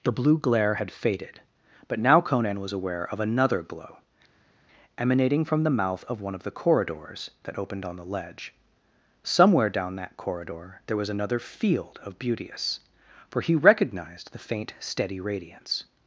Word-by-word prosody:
The 125 - +2
blue 150 +7 +4
glare 110 -6 +3
had 100 -4 -4
faded, - - -4 0.5
but - - -2
now 145 +9 +8
Conan 110 - 0
was 100 0 -7
aware 90 -3 -4
of 105 - -7
another 120 +4 +2
glow, - - -14 1.0
emanating 130 +5 +3
from 155 0 +1
the 155 - +3
mouth 95 -9 0
of 120 -4 -5
one 100 -1 -6
of 95 - -12
the - - -6
corridors - - -1
that - - -10
opened 100 -1 -6
on 90 -1 -7
the 90 -1 -14
ledge. 95 +2 -8 0.7
Somewhere - - +6
down 95 0 -4
that 95 -1 -10
corridor 85 +1 -8
there 110 - -1
was 105 0 -2
another 105 +4 -2
field 180 - -2
of 95 -2 -13
beauteous, 120 -2 -3 0.5
for - - -2
he 165 - +2
recognized 95 - +4
the - - -12
faint 110 -2 -6
steady 95 -1 -4
radiance. 95 -4 -5
105 Hz, 165 wpm, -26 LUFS, 95-125 Hz, 1.0 s, now